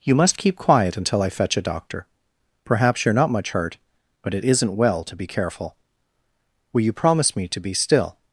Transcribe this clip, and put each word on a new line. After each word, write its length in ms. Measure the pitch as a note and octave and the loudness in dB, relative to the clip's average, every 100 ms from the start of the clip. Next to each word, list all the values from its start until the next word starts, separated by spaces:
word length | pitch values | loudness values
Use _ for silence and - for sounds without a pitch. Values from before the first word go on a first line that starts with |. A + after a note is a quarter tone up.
"You 120 | - | 2
must 220 | C3 F3+ - | 4 4 2
keep 180 | G3 | -4
quiet 420 | F#3 - C#3 F#2 F2+ | 0 4 4 4 -2
until 240 | F2+ G#2 | -2 -2
I 80 | F#2+ | -2
fetch 280 | - G2 - | -2 -2 -2
a 40 | |
doctor. 460 | F2 E2 _ F2 - _ _ _ _ _ | -4 -8 _ -14 -14 _ _ _ _ _
Perhaps 400 | - A2 A#2+ B2 | -2 2 4 2
you're 80 | A#2+ | 0
not 160 | A2 D#3 | 2 2
much 220 | A2+ - | -2 -4
hurt, 300 | F#2+ E2+ - _ _ _ _ | -4 -4 -10 _ _ _ _
but 120 | - | -6
it 100 | G2 | -2
isn't 320 | A#2 B2+ G#2+ G2 | 2 2 0 0
well 260 | A#2 E2+ | 0 0
to 140 | E2 F2 | -8 -10
be 100 | F#2 | -8
careful. 500 | - F2 - E2 _ _ _ _ _ _ _ _ _ _ | -4 -6 -6 -12 _ _ _ _ _ _ _ _ _ _
Will 100 | B2 | 0
you 120 | A2 | 0
promise 420 | - E3 D#3+ C#3+ | 2 2 2 0
me 120 | - F2+ | -2 -6
to 100 | - | -6
be 140 | F#2+ | -6
still?" 460 | F2+ - D3 E2+ - _ | -6 2 2 2 -10 _